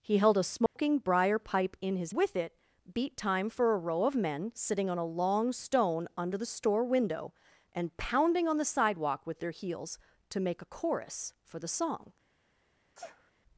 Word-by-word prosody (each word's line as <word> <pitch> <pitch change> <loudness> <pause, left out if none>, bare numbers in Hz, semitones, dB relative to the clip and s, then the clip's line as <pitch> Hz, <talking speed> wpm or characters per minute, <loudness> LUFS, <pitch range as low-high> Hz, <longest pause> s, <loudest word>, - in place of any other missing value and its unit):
He 210 - +3
held 210 0 +7
a 190 - +4
smoking 290 - +1
briar 185 -2 +4
pipe 190 -3 -1
in 190 0 -1
his 175 -3 -4
with 380 - +2
it 170 -2 -3 0.4
beat 260 +4 -3
time 195 +1 0
for 235 -1 +3
a 210 - +3
row 170 +2 -1
of 275 - +3
men 195 - -1
sitting 200 -4 -1
on 175 - -2
a 170 - -1
long 190 +8 +1
stone 195 -10 +1
under 175 +3 -2
the 235 +4 -4
store 225 0 +1
window 245 -10 0 0.4
and 175 -2 -5
pounding 330 +6 +3
on 310 -1 +2
the 300 - +1
sidewalk 160 - +1
with 165 -1 -7
their 170 0 -4
heels 170 -1 -7 0.3
to 200 - -3
make 180 -3 -2
a - - -14
chorus 335 - -4
for 165 - -11
the 170 +1 -9
song. 330 - -2
200 Hz, 180 wpm, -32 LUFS, 175-240 Hz, 0.4 s, held